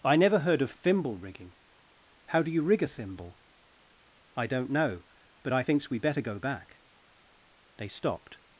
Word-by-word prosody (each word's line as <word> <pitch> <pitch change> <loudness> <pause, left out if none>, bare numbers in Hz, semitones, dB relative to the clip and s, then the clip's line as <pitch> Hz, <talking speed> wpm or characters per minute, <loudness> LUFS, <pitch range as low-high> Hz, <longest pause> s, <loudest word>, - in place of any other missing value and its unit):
I - - +6
never 200 +6 +7
heard 165 -3 +3
of 130 -5 0
thimble 180 - +1
rigging. 90 -1 -15 0.7
How 165 - +3
do 165 0 -2
you 165 0 +2
rig 205 +7 +4
a - - +2
thimble?" 95 -5 -12 1.0
"I - - -1
don't 130 0 -2
know, 140 - 0 0.4
but 130 - -2
I 130 -1 +3
thinks 145 +2 +1
we 125 - -2
better 145 +2 0
go 115 -5 -6
back." - - -6 1.0
They - - -8
stopped. - - -5
140 Hz, 170 wpm, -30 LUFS, 110-160 Hz, 1.0 s, never